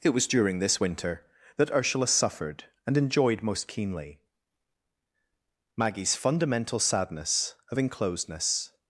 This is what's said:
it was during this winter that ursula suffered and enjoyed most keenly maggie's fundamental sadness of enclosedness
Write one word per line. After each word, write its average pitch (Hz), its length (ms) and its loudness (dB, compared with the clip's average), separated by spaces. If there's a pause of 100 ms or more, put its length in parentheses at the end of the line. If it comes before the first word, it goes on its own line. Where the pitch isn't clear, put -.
it 175 80 4
was 123 180 2
during 101 340 2
this 95 220 0
winter 87 460 -2 (320)
that 147 140 2
ursula 127 360 0
suffered - 580 -2 (200)
and 139 120 2
enjoyed 131 440 4
most 107 260 -2
keenly 85 540 -6 (1600)
maggie's 101 360 0
fundamental 131 640 0
sadness - 760 -2 (180)
of 120 60 -2
enclosedness 92 960 -2 (180)